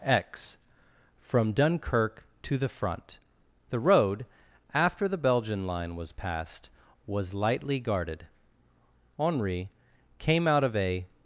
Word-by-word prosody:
X - - +1 0.6
From 115 -3 +2
Dunkirk 120 -5 +2 0.2
to 140 - -1
the 135 0 -1
Front, - - -6 0.5
the - - -2
road, 100 +6 +5 0.5
after 175 +5 +3
the 195 0 -2
Belgian 110 - +1
line 85 -1 -4
was 85 -1 -8
passed, 80 -7 -6 0.4
was 100 -2 -3
lightly 120 +7 0
guarded. 90 -10 -3 0.9
Henri 100 - -1 0.5
came 165 +1 +3
out 145 -2 +6
of 130 -4 +1
a 90 -2 0
110 Hz, 115 wpm, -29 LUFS, 90-140 Hz, 0.9 s, out